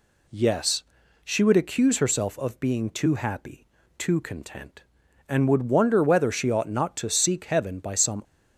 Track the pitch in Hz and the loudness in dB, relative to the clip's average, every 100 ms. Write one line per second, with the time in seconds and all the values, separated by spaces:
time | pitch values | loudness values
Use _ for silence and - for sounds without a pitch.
0 | _ _ _ 104 117 92 - - _ _ | _ _ _ 0 0 2 -4 -4 _ _
1 | _ _ - - 208 185 - - 262 233 | _ _ -6 2 4 4 2 2 2 2
2 | 131 - 101 - 131 - 127 120 110 - | 0 0 -4 -4 -8 -4 -2 -2 -4 -2
3 | 147 143 113 98 - - _ _ _ - | 0 0 -2 -6 -12 -20 _ _ _ -8
4 | - 165 - 85 71 - 69 - _ _ | -2 -2 -2 -14 -12 -16 -16 -20 _ _
5 | _ _ - 135 135 139 120 143 233 220 | _ _ -2 0 4 2 2 2 4 2
6 | 151 175 131 - 123 113 107 110 165 - | 4 2 2 -2 -2 -2 -2 -4 -4 -6
7 | 113 - - 180 - 165 98 92 101 98 | -4 -2 0 -2 -2 -2 -2 -10 -6 -2
8 | - 104 - _ _ | -2 -2 -12 _ _